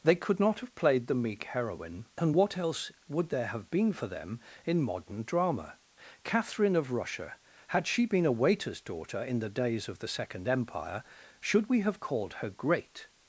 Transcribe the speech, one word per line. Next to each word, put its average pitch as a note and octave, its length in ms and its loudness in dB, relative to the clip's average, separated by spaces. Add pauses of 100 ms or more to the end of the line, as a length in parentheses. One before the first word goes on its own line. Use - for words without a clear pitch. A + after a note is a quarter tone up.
They E3 120 8
could F3+ 240 0
not G3+ 220 2
have - 120 -12
played C3 340 4
the C#3 80 2
meek A2+ 280 -2
heroine, F2+ 640 -6 (100)
and D#3+ 180 2
what F#3+ 240 4
else E3 340 -4 (160)
would D#3+ 220 -2
there B2 180 -2
have G#2 220 -6
been G#3 220 2
for A#2+ 160 -4
them F2 320 -8 (240)
in E3+ 180 2
modern G2+ 420 -4
drama? D#3 540 -2 (460)
Catherine G#3 520 0
of C#3 160 0
Russia! F#2+ 440 -4 (340)
had F3 160 2
she - 180 2
been F#3 220 4
a C#3 60 6
waiter's B2+ 500 2
daughter F2+ 400 -6
in B2 160 -2
the A2 100 -2
days A2+ 400 -2
of F#2+ 120 -10
the A2 80 -8
Second G#2+ 400 -6
Empire, G#2 560 -2 (360)
should G#3+ 300 2
we B3 120 4
have G3+ 180 -2
called G#2+ 340 -4
her A2 160 -6
Great? - 600 -4 (180)